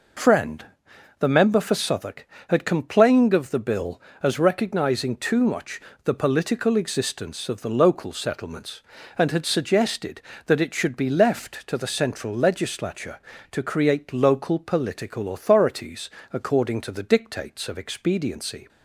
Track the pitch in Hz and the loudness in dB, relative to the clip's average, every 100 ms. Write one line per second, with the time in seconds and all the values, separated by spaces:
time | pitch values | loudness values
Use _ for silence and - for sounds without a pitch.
0 | _ - 254 196 76 78 - _ _ - | _ 0 4 4 2 -10 -16 _ _ -20
1 | - _ 143 143 208 208 - 196 - 101 | -20 _ 2 6 6 4 0 -2 0 -4
2 | 98 - - - - 170 - 170 - - | -4 -14 -20 -20 -2 -2 0 -2 0 6
3 | 233 254 240 185 131 135 117 104 85 90 | 8 8 6 2 0 -4 -2 -2 -4 -10
4 | - - 143 135 175 180 208 185 143 123 | -20 -2 -2 2 2 2 -4 0 0 0
5 | 131 117 - 233 247 95 - - - - | -2 -4 -2 2 2 -2 -8 -18 -18 -6
6 | - - 143 139 170 233 226 226 175 - | -4 0 0 0 0 -2 0 0 -2 -4
7 | - - 85 - - 110 113 113 175 175 | -4 -6 -12 -10 -8 -6 -4 4 4 4
8 | 92 - - - 87 82 - - _ - | -8 -8 -8 -8 -10 -12 -14 -18 _ -20
9 | - - 160 165 156 170 147 196 226 - | -10 0 0 0 -2 -4 2 2 2 -4
10 | - - - - - 151 160 - 160 127 | -10 -14 -20 -20 0 0 0 -2 -4 -2
11 | 131 151 226 - - - - 127 127 - | -2 4 4 2 -10 -16 -8 -6 -6 -2
12 | 139 - 110 110 165 185 147 - 101 - | -2 -2 -8 0 0 0 -6 -6 -10 -10
13 | - - - - - - 131 156 147 143 | -14 -14 -20 -20 -8 -8 -4 0 2 2
14 | - 127 139 135 - 165 - 170 127 - | -2 2 4 4 0 -4 0 -2 -2 -6
15 | 113 - 98 92 - 214 156 - - 85 | -10 -6 -6 -6 4 4 4 0 -12 -12
16 | - - - 127 - 139 117 113 110 98 | -14 -16 -10 -8 0 0 2 -4 -6 -10
17 | 101 226 220 - 71 - - 90 - - | 0 0 0 -12 -12 -12 -10 -10 -12 -4
18 | 170 190 139 73 - - - _ | -2 -2 -2 -6 -10 -12 -18 _